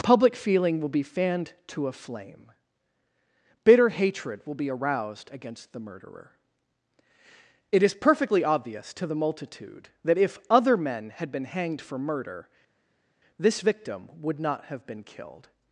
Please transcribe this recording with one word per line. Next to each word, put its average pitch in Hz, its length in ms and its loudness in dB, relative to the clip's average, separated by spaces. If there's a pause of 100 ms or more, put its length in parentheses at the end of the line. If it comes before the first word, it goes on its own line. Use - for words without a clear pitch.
Public 247 320 6
feeling 180 440 2
will 151 100 -2
be 143 140 -2
fanned 180 500 -4 (140)
to 143 200 -6
a 131 40 -4
flame. 113 600 -14 (1120)
Bitter 233 260 8
hatred 156 560 -2
will 147 100 -6
be 139 140 -4
aroused 123 600 -4
against 120 420 -14
the 127 60 -12
murderer. 101 520 -16 (1400)
It 190 120 6
is 202 100 4
perfectly 262 500 4
obvious 123 520 -2
to 180 120 -6
the 156 80 -4
multitude 151 760 -6 (140)
that 165 140 0
if 185 220 2 (100)
other 240 260 6
men 120 360 -6
had 156 200 -8
been 135 140 -6
hanged 165 360 -4
for 135 180 -10
murder, 131 500 -6 (880)
this 208 220 2
victim 147 560 -4
would 156 240 -6
not 147 260 -6
have 135 200 -12
been 107 180 -14
killed. - 440 -16 (240)